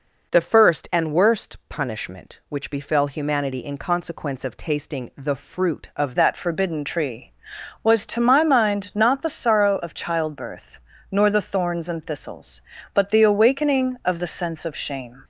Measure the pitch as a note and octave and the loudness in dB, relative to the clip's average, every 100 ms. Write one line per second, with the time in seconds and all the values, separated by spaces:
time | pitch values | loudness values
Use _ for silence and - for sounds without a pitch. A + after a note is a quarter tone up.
0 | _ _ _ F3 - A3+ G#3 D#3+ - F3 | _ _ _ 2 4 6 6 4 -2 -2
1 | D#3+ D3+ G#3 A3 - - _ - C3 G#2+ | 0 4 4 2 -4 -10 _ -6 -4 -4
2 | - F#2 - - _ C#3+ - C#3 - D3+ | -8 -12 -16 -20 _ -8 -6 -8 0 0
3 | C#3+ D#3 D3 D3 C#3 C3 C#3 C#3+ - F3 | 0 -2 -2 -2 -2 -4 -6 -8 -2 -2
4 | E3+ E3 D3 C3 B2+ - - D3 - C#3 | -2 -6 -6 -4 -6 -6 -4 -2 -2 -6
5 | B2 - C3+ C3+ - - F#3 C#3+ - - | -8 -6 -4 -4 -6 -2 0 -2 -8 -4
6 | C#3+ C3 D#3 - F3 D#3+ F#3+ D#3 C#3+ E3+ | -2 2 2 2 -6 -2 -2 -2 -4 -4
7 | C#3+ A2+ - _ - - - - A3+ A3 | -4 -6 -16 _ -20 -16 -16 -2 2 2
8 | - - A#3+ C#4 D#4+ C4 G#3+ G3+ - G3+ | 0 0 4 4 4 4 2 -2 -4 0
9 | A3+ C#4 D#4+ - A#3+ G#3+ G3+ G3 E3+ - | 2 2 -2 0 2 4 4 0 -4 -8
10 | - E3 D#3 C#3+ A#2+ G2 - - _ - | -4 -2 -2 -4 -10 -10 -14 -20 _ -20
11 | _ G3 G#3 G#3 - F#3+ F3 E3+ D#3+ E3 | _ 2 2 2 0 -2 0 -2 -4 -6
12 | - D3 - E2+ - - _ - - - | -6 -6 -6 -8 -10 -12 _ -20 -2 0
13 | G3 A3 G#3+ G#3 A3+ C4+ D4 C4+ B3+ B3+ | 2 4 4 6 4 4 0 0 0 -2
14 | - E3+ F3 - E3+ D#3+ E3 - - C#3 | -4 -2 0 0 0 -4 -4 -6 -6 -8
15 | B2 B2+ | -10 -16